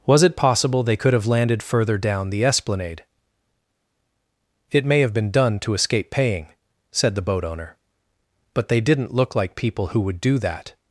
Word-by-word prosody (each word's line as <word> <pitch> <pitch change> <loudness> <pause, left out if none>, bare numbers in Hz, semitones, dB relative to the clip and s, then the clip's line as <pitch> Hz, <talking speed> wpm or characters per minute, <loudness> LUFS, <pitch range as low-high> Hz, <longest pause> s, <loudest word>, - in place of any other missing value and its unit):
Was 145 +5 +6
it 180 -2 +5
possible 130 -1 +2
they 115 -2 +1
could 130 +3 +2
have 115 -2 +1
landed 120 -2 +1
further 110 -3 0
down 95 -2 -3
the 105 +5 -1
Esplanade? 95 -10 -1 1.7
'"It 145 -1 +2
may 145 0 +4
have 130 -5 +2
been 105 -2 -2
done 120 -5 +2
to 110 +1 -3
escape 100 +1 0
paying," 115 - -1 0.5
said - - +1
the 100 -2 -5
boat 95 -2 -1
owner. 80 0 -10 0.8
"But - - -2
they 115 0 +2
didn't 130 -1 0
look 130 0 0
like 95 -4 -2
people 105 -5 -4
who 115 - -1
would 95 -3 -5
do 135 +7 +2
that." 115 - -6
115 Hz, 180 wpm, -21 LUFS, 100-130 Hz, 1.7 s, Was